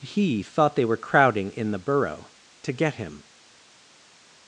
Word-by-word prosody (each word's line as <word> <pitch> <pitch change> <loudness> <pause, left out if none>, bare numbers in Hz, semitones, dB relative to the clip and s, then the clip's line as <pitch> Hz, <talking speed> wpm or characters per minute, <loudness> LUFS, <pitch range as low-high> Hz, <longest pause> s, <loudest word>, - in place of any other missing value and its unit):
He 160 - -1
thought 150 - +1
they - - +2
were 115 -1 0
crowding 115 -7 +3
in 110 -2 -5
the 105 - -4
burrow 140 +10 -3 0.3
to - - -4
get 145 +1 -1
him. 75 - -13
120 Hz, 145 wpm, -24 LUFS, 105-145 Hz, 0.3 s, crowding